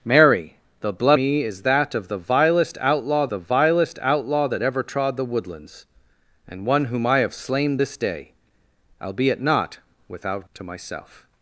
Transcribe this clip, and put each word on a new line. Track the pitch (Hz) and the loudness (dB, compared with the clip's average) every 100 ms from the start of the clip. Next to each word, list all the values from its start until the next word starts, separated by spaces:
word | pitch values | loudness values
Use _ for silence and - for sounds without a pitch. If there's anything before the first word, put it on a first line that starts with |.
Marry, | 113 139 151 104 78 _ _ _ | 4 6 8 6 -2 _ _ _
the | 107 | -6
blood | 90 127 | 0 4
me | 143 135 147 | 4 4 0
is | 117 98 | -2 -4
that | 117 135 143 | 0 0 0
of | 117 92 | -4 -6
the | 101 | -8
vilest | 87 131 156 170 165 - | 0 2 4 2 0 -2
outlaw | 131 151 120 147 135 | -2 0 0 -2 0
the | 101 | -4
vilest | 85 127 156 170 165 - | 0 2 4 2 0 -2
outlaw | 131 147 120 147 143 | -2 -2 0 -2 0
that | 107 | 0
ever | 123 127 | -2 -2
trod | 123 143 135 127 | -4 -2 -2 -4
the | |
woodlands, | 127 120 92 82 76 - - _ _ _ _ _ - | -4 -4 -6 -14 -16 -20 -20 _ _ _ _ _ -16
and | 92 104 | -8 0
one | 143 127 | 0 0
whom | 120 117 | -2 2
I | 135 | 2
have | 107 | 0
slain | - - 135 143 135 | -4 -4 -2 0 0
this | 139 - | -2 -2
day, | 107 80 65 _ _ _ _ _ _ _ | -4 -4 -12 _ _ _ _ _ _ _
albeit | 95 98 131 120 | -10 -2 0 0
not | 139 139 87 - _ _ _ | 0 0 0 -10 _ _ _
without | 92 98 98 90 | -8 -6 -6 -10
to | - | -14
myself." | 92 90 - 78 - - _ _ | -12 -12 -10 -12 -12 -20 _ _